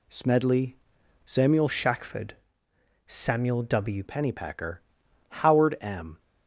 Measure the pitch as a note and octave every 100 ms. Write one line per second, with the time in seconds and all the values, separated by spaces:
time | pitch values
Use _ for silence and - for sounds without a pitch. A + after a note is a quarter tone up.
0 | _ - B2+ B2 B2+ B2+ C3 - _ _
1 | _ _ - - C3+ D#3 D3+ - B2+ A#2+
2 | - - G#2 - _ _ _ _ _ _
3 | - - - A#2 B2 A#2+ A#2 A2+ G#2 G2
4 | F#2+ C#3 D3 - D#2+ - E2 E2 _ _
5 | _ _ _ - D#3+ D#3 D#3 - G#2 F#2+
6 | E2 D#2 _ _